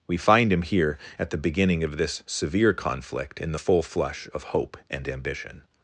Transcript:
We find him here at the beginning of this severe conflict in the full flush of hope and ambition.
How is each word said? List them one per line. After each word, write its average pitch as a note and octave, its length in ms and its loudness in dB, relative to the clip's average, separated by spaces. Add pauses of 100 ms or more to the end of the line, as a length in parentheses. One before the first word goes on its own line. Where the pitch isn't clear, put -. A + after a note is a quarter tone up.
We F2+ 100 0
find A2 360 6
him F2 80 2
here D#2+ 360 0 (200)
at E2+ 120 -4
the - 80 -4
beginning E2+ 460 2
of D2+ 120 -4
this D#2 300 -2
severe F#2+ 480 2
conflict C2 640 -6
in D#2+ 120 -4
the D2+ 80 -4
full E2+ 280 4
flush - 500 -4
of - 120 -10
hope - 320 -4 (120)
and C#2 200 -6
ambition. C2+ 540 -8 (200)